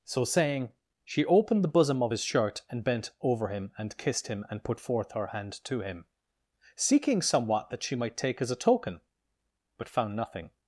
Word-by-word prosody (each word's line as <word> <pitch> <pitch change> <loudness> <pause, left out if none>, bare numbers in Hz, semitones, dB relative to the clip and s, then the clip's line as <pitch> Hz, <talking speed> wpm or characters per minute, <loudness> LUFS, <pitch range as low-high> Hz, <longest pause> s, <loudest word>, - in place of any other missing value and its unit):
So 130 -2 -1
saying, 140 -5 +1 0.3
she 150 - 0
opened 210 +3 +5
the 170 -2 -1
bosom 145 -6 +5
of 120 -1 +1
his 115 - -1
shirt 105 -1 +1
and 120 -3 -7
bent 120 -4 -1
over 115 -5 0
him 100 0 -7
and 105 0 -8
kissed 145 -5 -2
him 105 -3 -6
and 105 0 -8
put 120 - -4
forth 115 -4 -3
her 105 -3 -3
hand 100 -2 -9
to 130 -4 -3
him, 90 -4 -9 0.7
seeking 280 - +4
somewhat 110 -8 +2
that 125 - -8
she 135 - -2
might 115 -2 -4
take 130 -1 -2
as 125 -1 -1
a 125 - -2
token, 180 - +2 0.8
but - - -10
found 110 -5 -1
nothing. 115 +1 -6
120 Hz, 195 wpm, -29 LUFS, 105-140 Hz, 0.8 s, opened